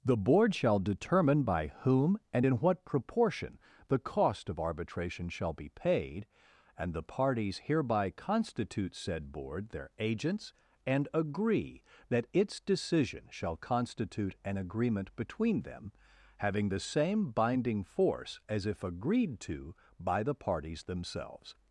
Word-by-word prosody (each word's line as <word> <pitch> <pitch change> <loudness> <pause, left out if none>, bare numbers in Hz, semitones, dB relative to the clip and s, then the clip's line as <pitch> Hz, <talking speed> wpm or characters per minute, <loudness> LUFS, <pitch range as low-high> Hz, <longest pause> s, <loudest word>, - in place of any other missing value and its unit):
The 130 -1 +4
Board 195 - +6
shall 110 -8 +4
determine 140 - +4
by 85 - +1
whom 135 - +3
and 125 +2 +4
in 130 -2 +5
what 180 +2 +3
proportion 195 - 0 0.3
the - - +4
cost - - +1
of - - -6
arbitration 85 0 -4
shall 85 -1 -3
be 75 0 -12
paid, - - -1 0.5
and 90 - -4
the 80 - -4
parties 110 - -1
hereby 115 - +2
constitute 205 - -2
said 75 -4 -6
Board 75 +9 -8
their - - -10
agents 145 - -2 0.3
and 135 +2 +2
agree 160 - 0 0.3
that 120 -1 +2
its 200 +4 +2
decision 170 - +1
shall 80 -1 -5
constitute 115 -3 -2
an 100 0 -3
agreement 100 +1 -1
between 220 - 0
them, 100 -2 -13 0.5
having 105 0 0
the 95 0 -1
same 180 - +1
binding 115 -1 +2
force - - 0
as 105 -1 -2
if 105 - -4
agreed 125 - 0
to 70 -8 -9 0.2
by - - +1
the - - 0
parties 80 0 -4
themselves. 90 -1 -8
115 Hz, 140 wpm, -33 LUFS, 95-150 Hz, 0.5 s, Board